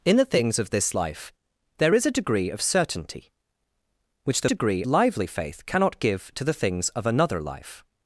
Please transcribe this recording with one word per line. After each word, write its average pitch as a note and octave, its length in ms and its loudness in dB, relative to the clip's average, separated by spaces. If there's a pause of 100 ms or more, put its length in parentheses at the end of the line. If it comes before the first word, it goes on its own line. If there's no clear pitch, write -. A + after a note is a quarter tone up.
In G3 140 4
the C4 80 4
things A#2 320 2
of G#2+ 140 -2
this - 240 0
life, E2 360 -4 (460)
there D#3+ 180 4
is A#3 120 4
a D4 60 2
degree G#2+ 380 0
of G2+ 120 -8
certainty, - 720 -4 (880)
which C3+ 160 -2
the - 100 0
degree G#2+ 420 2
lively E3 400 2
faith - 400 -8
cannot - 320 0
give G2 360 -2
to C3 100 -8
the D3+ 80 0
things F2+ 380 -2
of A2+ 160 -4
another A#2 340 2
life. - 420 -12 (220)